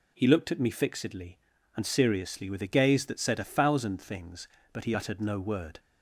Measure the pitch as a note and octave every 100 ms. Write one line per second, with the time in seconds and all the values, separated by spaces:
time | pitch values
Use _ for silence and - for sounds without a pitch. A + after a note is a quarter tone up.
0 | _ _ B2 A2+ - E3+ A#2 - C3+ -
1 | G#2+ F#2+ F2+ - _ _ _ - G2+ -
2 | B2 G2 F#2 - G2 G2 F#2+ C#3 C3+ C#3
3 | - A#2 - G#2 G2+ - D3 C#3+ A2+ F#2
4 | - G2 F2 F2 - _ _ A2+ A2+ A2
5 | - G2 G#2 G2+ F#2+ G2+ D#2+ - _ _